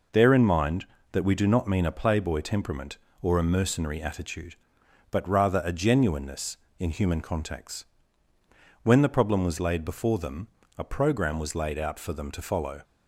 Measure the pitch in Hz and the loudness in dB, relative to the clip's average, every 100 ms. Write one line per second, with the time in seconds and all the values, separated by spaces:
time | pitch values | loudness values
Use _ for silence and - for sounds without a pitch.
0 | _ 107 120 135 113 82 73 87 - _ | _ 6 6 8 6 4 0 -4 -8 _
1 | _ 98 92 95 101 120 101 95 85 - | _ -2 2 2 4 2 2 0 0 0
2 | 113 107 90 78 - 104 - 71 69 - | 0 0 0 -4 -2 -4 -4 -8 -10 -16
3 | _ _ 90 87 85 92 95 - 78 78 | _ _ 0 2 2 2 0 -4 -6 -6
4 | 78 - 82 82 85 - _ _ _ _ | -8 -8 -12 -12 -14 -20 _ _ _ _
5 | _ 98 87 98 101 92 85 85 104 131 | _ -4 2 4 4 2 -2 -2 2 4
6 | 117 73 69 69 - - _ _ 87 78 | 4 0 -6 -10 -10 -12 _ _ -6 0
7 | 98 80 - 82 78 67 - - - _ | 0 0 -4 -8 -6 -12 -14 -18 -18 _
8 | _ _ _ _ _ _ - _ 110 127 | _ _ _ _ _ _ -20 _ 4 6
9 | 143 131 104 101 90 80 87 85 80 - | 6 2 2 2 0 0 -2 -2 -4 -4
10 | 117 110 80 71 107 _ _ - - - | -2 -2 -6 -10 -14 _ _ -14 -10 -2
11 | 147 127 80 78 76 85 78 76 76 - | 0 0 -2 -2 -4 -4 -4 -4 -6 -6
12 | - 76 73 78 - 92 69 71 - _ | -10 -8 -8 -10 -4 -4 -4 -10 -18 _